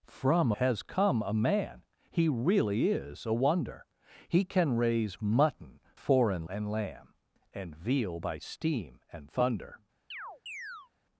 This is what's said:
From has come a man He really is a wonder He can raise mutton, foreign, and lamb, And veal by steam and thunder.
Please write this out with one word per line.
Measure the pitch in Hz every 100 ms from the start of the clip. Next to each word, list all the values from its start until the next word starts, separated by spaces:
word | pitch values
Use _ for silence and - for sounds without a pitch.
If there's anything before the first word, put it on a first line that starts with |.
| -
From | - 131 175 139
has | 104 127 113
come | - - 202 123
a | 101
man | 107 123 202 127 120 _ _ _
He | - 165
really | 120 135 208 110 104 175
is | 160 71 71
a | 113
wonder | 117 135 180 127 - - _ _ - -
He | 175
can | 190 185 160 117
raise | 117 117 107 -
mutton, | 104 117 151 - 73 - _
foreign, | - - 131 117 90 80
and | 101 104
lamb, | 107 98 65 - _ _ _ _
And | - 90
veal | 73 92 139 101 85
by | 85 78
steam | - - 160 139 76 64 _
and | 80 73
thunder. | - 123 104 58 - _ _ _ 1077 1077 698 - 1077 906 1077 988 _ _